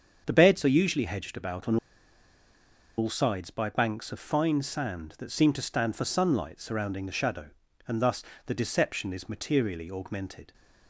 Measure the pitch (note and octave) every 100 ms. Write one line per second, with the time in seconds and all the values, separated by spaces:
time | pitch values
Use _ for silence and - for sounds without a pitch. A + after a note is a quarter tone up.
0 | _ _ - B2 F#3 F#3 C#3+ C#3 F#3+ D3+
1 | F#2 G2 - - F#2+ F2+ - A2+ _ _
2 | _ _ _ _ _ _ _ _ _ -
3 | A2 - B2+ F#2+ E2+ - G#2+ - A#2 G#2+
4 | - G#2 - D3+ D#3+ D3 C#3 - B2+ F2
5 | D#2+ - A#2 - D3+ C#3 - C3 A#2 -
6 | B2+ - F#3 A#2+ D#2 - - A2+ G2+ F#2+
7 | F#2+ - C3 D#2+ C#2+ - _ _ - A2+
8 | B2 - - - - A#2 A2+ - D#3 -
9 | G2 F#2 - G#2+ - C#3+ A2 E2+ E2 F#2+
10 | F#2 G2+ F#2+ - - _ _ _